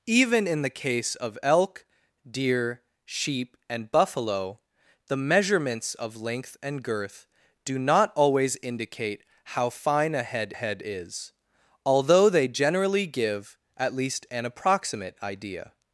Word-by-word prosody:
Even 235 -3 +5
in 160 -3 -1
the 135 - 0
case 120 -4 -2
of 120 -4 -8
elk, 175 +7 +3 0.4
deer, 120 -1 -1 0.2
sheep 125 -4 -3
and 115 -2 -7
buffalo 105 - +1 0.5
the 135 - 0
measurements 150 - +2
of 115 -1 -8
length 115 +3 -7
and 140 -1 -6
girth 100 -3 -6 0.4
do 135 0 -3
not 150 +11 +4
always 135 -3 +4
indicate 115 -3 -6 0.2
how 120 -1 -2
fine 150 +5 +1
a 125 - 0
head 110 -2 -5
head 105 -1 -5
is, 95 -5 -8 0.5
although 150 +9 +7
they 175 - +4
generally 185 +10 +2
give 110 - -3 0.2
at 130 0 -1
least 130 0 -3
an 120 -1 -4
approximate 120 - -1
idea. 100 0 -9
130 Hz, 130 wpm, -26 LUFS, 115-150 Hz, 0.5 s, although